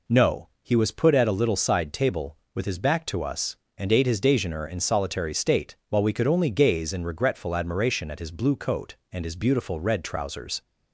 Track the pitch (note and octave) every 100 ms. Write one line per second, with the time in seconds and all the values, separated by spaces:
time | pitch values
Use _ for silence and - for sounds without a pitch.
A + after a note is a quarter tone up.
0 | _ A#2+ G2+ - - _ - A#2 A2 -
1 | D#3+ C#3+ A2+ G2 A#2 G2 - F#2+ D#2 -
2 | C3+ F2 C#2+ - _ - G2 F2+ B2+ D#3+
3 | - F2+ D2 C#2 - - _ - G2 A2+
4 | B2+ G#2+ B2+ C3 F#2 D#2 D2+ F2+ - A2
5 | F#2+ - E2 D#2 - B2 C#2 - _ G#2
6 | G#2+ G#2 A#2+ F3 E3 G2+ C#3 E2 D#2+ F#2
7 | E2+ E2 B2+ - F2+ E2+ E2+ F2 A#2+ -
8 | D#2 D2 D#2+ E2+ B2+ C3+ - F#2 G1+ -
9 | _ F#2 E2 F2 A2+ C3 - E2 F#2 G#2+
10 | - E2+ C#2+ - B1 - _ _ _